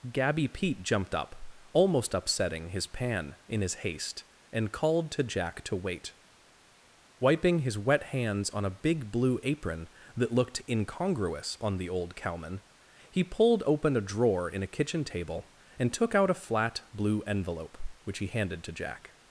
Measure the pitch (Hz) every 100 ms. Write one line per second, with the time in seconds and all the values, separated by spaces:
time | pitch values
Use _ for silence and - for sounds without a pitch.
0 | 123 131 131 156 139 - 190 123 90 107
1 | 92 80 - - - - - 151 190 147
2 | - 92 - - 90 80 82 95 - -
3 | 123 104 73 - - 107 92 - 101 76
4 | - - - - - 113 107 - 156 165
5 | 160 - 123 98 85 - - 95 92 90
6 | - - - - - - - - - -
7 | - - 127 160 180 170 127 104 104 147
8 | - 135 117 101 101 104 98 95 151 165
9 | 110 113 127 123 131 147 87 82 82 -
10 | - - 120 120 120 - - 113 101 -
11 | 185 95 90 73 - - 110 95 87 90
12 | 87 - 98 85 80 95 - - - -
13 | - 180 175 - 226 226 - 151 156 127
14 | 98 101 120 92 87 95 95 - 147 165
15 | 143 90 82 82 - - - - 123 -
16 | 233 202 190 175 - 110 113 - - 104
17 | 104 107 - 101 87 82 80 - - -
18 | - - 98 117 95 87 - 82 80 -
19 | - - -